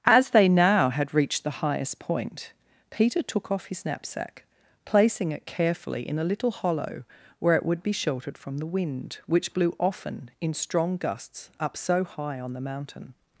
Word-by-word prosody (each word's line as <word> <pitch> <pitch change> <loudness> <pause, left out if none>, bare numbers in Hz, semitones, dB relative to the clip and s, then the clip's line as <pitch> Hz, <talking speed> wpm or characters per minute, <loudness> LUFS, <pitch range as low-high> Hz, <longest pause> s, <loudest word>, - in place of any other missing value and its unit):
As 255 +3 +8
they 205 -5 +9
now 180 -3 +7
had 145 +2 -2
reached 150 -2 +2
the 150 -1 -5
highest 145 -3 -2
point, - - -5 0.4
Peter 235 +10 +2
took 210 - -4
off 195 -1 -2
his 190 - -8
knapsack, - - -7 0.4
placing 205 -5 +4
it 150 - -8
carefully 170 -7 -2
in 150 - -2
a 160 - -1
little 205 +8 0
hollow 170 - -3 0.4
where 170 0 +5
it - - +1
would 170 0 0
be 210 - -1
sheltered 140 -8 -3
from 140 0 -8
the 150 - -4
wind, 160 -7 -4
which 170 +1 +1
blew 175 -2 +1
often 175 -8 -3
in 160 -2 -1
strong 170 +3 0
gusts - - -6
up - - -3
so 180 +1 +1
high 150 -6 -7
on 125 0 -7
the 125 - -8
mountain. 135 -1 -9
170 Hz, 180 wpm, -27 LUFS, 145-185 Hz, 0.4 s, they